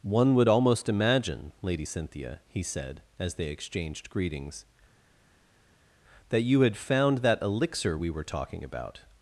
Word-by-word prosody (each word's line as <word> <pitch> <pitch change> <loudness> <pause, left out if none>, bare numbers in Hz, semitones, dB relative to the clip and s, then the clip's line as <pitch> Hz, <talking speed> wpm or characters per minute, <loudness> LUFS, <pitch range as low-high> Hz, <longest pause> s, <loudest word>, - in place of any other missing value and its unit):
"One 120 +6 +4
would 120 -2 +6
almost 120 +1 +5
imagine, 105 - +1
Lady 85 -5 -3
Cynthia," 75 -5 -9
he - - -6
said, 65 0 -7 0.2
as 90 -2 -4
they 85 -3 -5
exchanged 75 +1 -8
greetings, 75 -6 -5 1.7
"that 115 - +3
you 135 +3 +5
had 115 -5 +4
found 135 +5 +2
that 115 -4 +3
elixir 100 - -1
we 85 +2 -4
were 80 -2 -6
talking - - -8
about." - - -11
100 Hz, 145 wpm, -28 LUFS, 80-120 Hz, 1.7 s, would